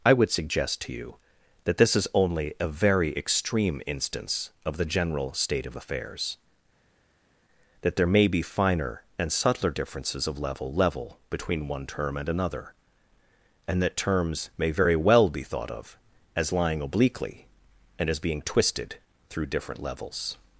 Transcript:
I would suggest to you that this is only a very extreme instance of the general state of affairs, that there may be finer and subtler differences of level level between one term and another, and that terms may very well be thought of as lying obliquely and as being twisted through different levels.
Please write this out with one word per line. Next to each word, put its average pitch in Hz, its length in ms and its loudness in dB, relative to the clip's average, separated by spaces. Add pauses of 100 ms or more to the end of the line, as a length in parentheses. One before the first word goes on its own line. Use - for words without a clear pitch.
I 123 100 8
would 120 180 6
suggest 76 500 -2
to - 120 -8
you 60 240 -12 (480)
that - 120 0
this - 180 6
is 101 180 0
only 85 460 0
a 87 80 -2
very 87 480 2
extreme 92 720 -2
instance - 640 -6 (160)
of 76 120 -4
the 85 80 0
general 78 480 -2
state 67 340 -4
of 58 80 -10
affairs, - 640 -8 (1400)
that 90 140 0
there 87 120 4
may 104 180 8
be 85 160 2
finer 85 600 0 (160)
and 85 120 -2
subtler 123 380 0
differences - 560 -6
of 71 140 -4
level 69 340 -6
level 80 460 0 (100)
between 80 380 -4
one 69 180 -6
term 71 320 -4
and 76 100 -4
another, 85 460 -4 (920)
and 92 160 2
that - 120 0
terms 87 600 0
may 82 140 0
very 85 260 4
well 101 320 8
be 71 160 -4
thought 58 300 -6
of - 260 -12 (380)
as 82 160 0
lying 82 280 0
obliquely 76 680 0 (500)
and 80 100 0
as 78 120 -2
being 78 200 -2
twisted - 580 -2 (300)
through 76 180 -4
different 67 360 -6
levels. - 560 -10 (220)